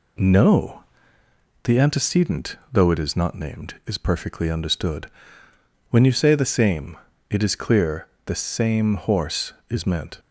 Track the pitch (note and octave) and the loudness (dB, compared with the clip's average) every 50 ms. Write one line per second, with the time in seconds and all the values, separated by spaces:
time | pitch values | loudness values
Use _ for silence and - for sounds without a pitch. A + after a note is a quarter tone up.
0 | _ _ _ - F#2 F#2+ F#2 F#2+ A#2+ G3+ G3+ F2+ - - - - _ _ _ _ | _ _ _ 0 2 4 6 6 6 6 4 4 0 -4 -12 -18 _ _ _ _
1 | _ _ _ _ _ _ _ _ _ _ _ _ _ - A#2 B2 C#3 D3 - C#3 | _ _ _ _ _ _ _ _ _ _ _ _ _ 0 2 4 4 2 2 -2
2 | - - - F3 F3 - E2+ C#2+ - - - _ _ _ - G#2 F2+ F2 E2+ D#2+ | -4 0 0 0 0 0 -2 -6 -6 -10 -14 _ _ _ 2 4 4 4 4 2
3 | D#2 D2 - F2 E2+ F2 - - E2 D2 - - E2 E2+ - - _ - G#2 - | -2 -4 -2 -2 -2 -2 -4 -8 -10 -10 -10 -12 -14 -14 -16 -14 _ -10 -10 -6
4 | - - F2 - - G2+ - - E2 D#2+ E2 E2 D#2 D2+ - - - F2 D2+ D#2 | -2 -2 -2 -2 -4 -10 -6 -4 -4 -2 -2 -4 -4 -6 -6 -4 -4 -6 -4 -6
5 | - - _ - - - - - - _ _ _ _ _ _ _ _ _ - A#2 | -12 -16 _ -20 -20 -20 -20 -20 -20 _ _ _ _ _ _ _ _ _ 4 4
6 | B2+ C3 B2 - - D3+ D#3 D3 C3+ - - - A2+ G2+ F2 D2+ C#2+ D#2+ E2 - | 4 4 4 4 2 2 4 2 0 -2 0 0 2 2 0 -2 -6 -12 -16 -18
7 | _ _ _ _ _ _ - G2+ G#2+ G2 - _ - - A#2+ G#2+ F2 D#2 D#2 D#2+ | _ _ _ _ _ _ -2 -2 0 -2 -2 _ -2 0 2 2 2 0 -4 -8
8 | - _ _ _ _ - C#3+ - - - - - A#2 A2+ A2 A2 A2 G#2+ G#2 F#2+ | -10 _ _ _ _ -8 -6 -6 -6 -8 -4 -2 -2 0 0 0 0 0 -2 -2
9 | - - G#2 F2+ D#2 D2 - - - - - _ _ _ - - - F#2 F2 D#2+ | 0 0 0 0 0 -4 -6 -8 -8 -8 -12 _ _ _ -6 -4 -2 -2 -2 -2
10 | - - - - _ _ | -6 -10 -18 -20 _ _